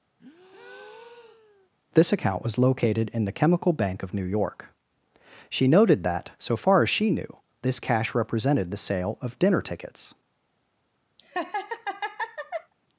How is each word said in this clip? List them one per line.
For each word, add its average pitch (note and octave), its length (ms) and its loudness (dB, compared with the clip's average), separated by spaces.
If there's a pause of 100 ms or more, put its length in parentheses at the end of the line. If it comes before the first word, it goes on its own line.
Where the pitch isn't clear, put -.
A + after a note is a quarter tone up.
(1900)
This E3+ 180 6
account G2+ 300 -2
was A2+ 140 -4
located A#2+ 560 2
in A2 140 0
the G2 60 -4
Chemical E3+ 420 0
Bank F#2+ 300 -2
of F#2+ 120 -8
New G2 100 -2
York. F#2+ 440 -4 (800)
She - 180 0
noted D#3 380 6
that, F2 340 -2
so - 200 -2
far F3+ 240 4
as A2 80 2
she G#3+ 200 0
knew, - 280 -4 (240)
this C3 180 0
cash A2+ 340 0
represented A2+ 580 0
the G2+ 60 -4
sale F#2+ 440 -2
of B2 180 -8
dinner G3 220 4
tickets. - 540 -10 (2750)